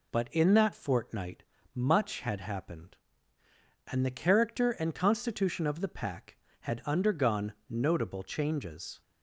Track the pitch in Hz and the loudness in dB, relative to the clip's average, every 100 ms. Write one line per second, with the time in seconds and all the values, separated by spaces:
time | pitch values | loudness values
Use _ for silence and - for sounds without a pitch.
0 | _ 117 120 160 170 214 214 - - 127 | _ -2 0 2 6 6 4 0 0 0
1 | - 101 90 - _ _ _ 127 127 180 | 0 -6 -6 -10 _ _ _ -2 2 2
2 | 208 - 120 101 95 98 - 80 85 _ | 2 -6 -4 -4 -4 -6 -6 -14 -14 _
3 | _ _ _ _ _ _ _ _ - 127 | _ _ _ _ _ _ _ _ -6 -2
4 | 131 127 170 208 226 - 240 - 160 - | -2 0 4 4 4 0 -2 0 -4 2
5 | 190 220 - - 190 - 151 147 185 - | 2 2 -2 -2 -2 0 -2 -2 -6 -4
6 | 104 87 - _ _ _ - 117 - 160 | -6 -8 -14 _ _ _ -6 -4 -2 0
7 | 202 165 127 107 104 - _ 117 139 170 | 0 2 2 2 -2 -8 _ -2 0 0
8 | 104 95 - - 147 156 87 78 - - | -2 -6 -6 -2 -2 -2 -6 -10 -14 -16
9 | _ _ | _ _